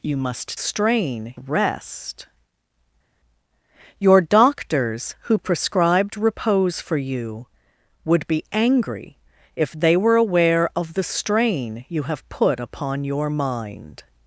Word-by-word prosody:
"You 145 -2 -2
must 125 -4 -5
strain 160 - -1
rest. 140 +4 -4 1.7
Your 190 -1 +7
doctors 155 - +2
who 220 -2 +1
prescribed 185 +3 +1
repose 205 -4 0
for 160 - -3
you 125 -4 -6 0.6
would 165 -1 +1
be 160 -1 -1
angry 235 +3 0 0.4
if 155 -4 -1
they 165 +1 +3
were 230 +5 +4
aware 170 -6 +3
of 165 -1 -4
the 190 - -1
strain 165 - -1
you 155 -4 -4
have 150 -1 -7
put 125 - +1
upon 135 +3 -6
your 140 +2 -2
mind." 115 - -6
160 Hz, 115 wpm, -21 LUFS, 130-195 Hz, 1.7 s, Your